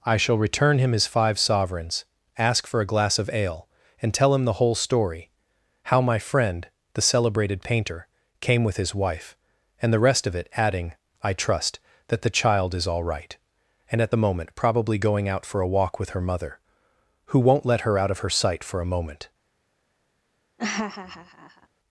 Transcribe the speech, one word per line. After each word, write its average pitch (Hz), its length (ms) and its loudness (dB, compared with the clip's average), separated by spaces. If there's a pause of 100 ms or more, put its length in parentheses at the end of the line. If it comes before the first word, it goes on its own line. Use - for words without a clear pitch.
I 113 140 2
shall 113 200 2
return 139 420 2
him 127 140 2
his 107 120 2
five 110 320 0
sovereigns, 90 680 -2 (300)
ask 117 300 0
for 117 160 -2
a 101 60 -2
glass 104 320 0
of 104 120 -4
ale, 92 360 -4 (340)
and 113 140 -2
tell 139 180 4
him 131 120 2
the 110 120 0
whole 120 160 2
story, 98 560 -2 (540)
how 127 180 2
my 120 180 2
friend, 98 480 -2 (260)
the - 80 -4
celebrated 107 600 0
painter, 101 460 -4 (320)
came 120 240 2
with 107 140 0
his 95 180 -4
wife, 92 400 -4 (480)
and 113 100 2
the 110 60 4
rest 123 260 4
of 90 120 -2
it, 87 180 -6
adding, 92 380 -2 (280)
I 101 120 -2
trust, - 480 -2 (260)
that - 140 -2
the 113 100 0
child 95 440 2
is 87 120 -2
all 85 160 -2
right, 78 340 -6 (540)
and 113 100 2
at 110 120 0
the 117 80 2
moment 92 360 0
probably 113 440 0
going 101 300 0
out 95 180 -4
for 98 160 -4
a 92 60 0
walk 95 300 0
with 98 120 -6
her 95 100 -4
mother, 90 380 -4 (680)
who 139 120 2
won't 127 280 4
let 120 140 2
her 104 160 2
out 98 140 2
of 95 80 -4
her 95 120 -4
sight - 320 -2
for 90 200 -6
a 90 80 -4
moment." 85 380 -6 (2500)